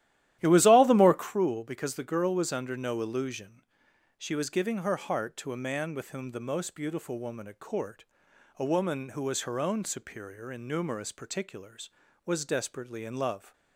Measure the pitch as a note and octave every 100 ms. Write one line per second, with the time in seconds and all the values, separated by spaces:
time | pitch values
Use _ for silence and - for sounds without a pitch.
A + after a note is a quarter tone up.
0 | _ _ _ _ D#3 F3 G3 A#3 C4 A3+
1 | F#3+ - - G#3 F3 A2+ A#2 B2+ C#3+ C#3+
2 | C3+ E3 F3+ F#3 D#3+ C3 B2+ B2+ B2+ A#2
3 | A2 B2 C3 A2+ G2+ A#2 _ _ _ _
4 | _ _ - D3+ D3 F3+ F#3+ A3 F3+ F3
5 | - D3+ A2+ - C#3 B2 C3 C#3 D#3+ C#3+
6 | - C3+ C3 A#2+ A#2+ D#3 F3 - D3 C#3
7 | - A#2+ A#2+ A#2 G#2 G2+ - G#3 G#2 -
8 | - _ _ _ _ - C#3 F3 F#3+ C#3
9 | C3 C3+ C3+ C3 - A#2+ D#3+ G#3+ - B2
10 | - A2+ G2+ G2+ A#2+ B2 A#2+ D#3 E3+ A2
11 | G2+ - A#2 - G3 G#2 G2 A#2 - _
12 | _ _ - E3+ D3 C#3 - - B2 A#2
13 | A2+ B2+ C3 G2 - _ _